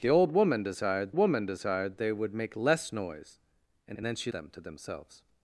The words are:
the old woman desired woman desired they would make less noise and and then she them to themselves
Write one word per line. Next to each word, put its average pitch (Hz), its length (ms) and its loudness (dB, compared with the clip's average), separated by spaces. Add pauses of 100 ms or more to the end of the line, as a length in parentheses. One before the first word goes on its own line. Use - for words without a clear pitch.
the 117 80 2
old 165 220 6
woman 156 320 4
desired 98 500 0
woman 156 320 2
desired 95 500 -2
they 110 160 0
would 104 220 -4
make 110 220 -6
less 143 360 0
noise 90 460 -8 (500)
and - 100 -10
and 107 100 -8
then 117 100 -2
she 117 160 -6
them 80 200 -8
to - 100 -14
themselves 78 600 -12 (200)